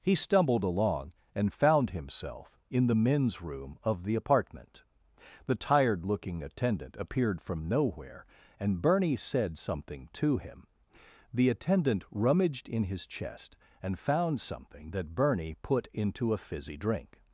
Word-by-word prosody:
He 190 +2 +4
stumbled 160 - +4
along 90 -5 0 0.2
and 100 0 +1
found 145 -4 +5
himself 80 -7 -8
in 125 -1 +3
the 120 - +4
men's 115 -4 +3
room 70 -2 -10
of 110 -6 -1
the 110 +3 0
apartment. 125 -1 0 0.6
The - - +1
tired 120 - +3
looking 95 -5 -3
attendant 90 - -3
appeared 110 -10 -1
from 80 -3 -6
nowhere 110 - -1 0.3
and 100 -3 0
Bernie 175 -6 +4
said 105 - -2
something 65 -4 -7
to - - +2
him. - - -14 0.7
The 125 +1 +5
attendant 135 - +2
rummaged 135 - +2
in 115 -2 0
his 95 -1 -6
chest - - -10 0.2
and 95 -1 -4
found 150 -3 +1
something 75 +2 -9
that 90 -5 -5
Bernie 85 - +1
put 130 +3 -1
into 110 +2 -1
a - - -1
fizzy 75 -4 -10
drink. 110 +6 -4
110 Hz, 145 wpm, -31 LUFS, 85-130 Hz, 0.7 s, found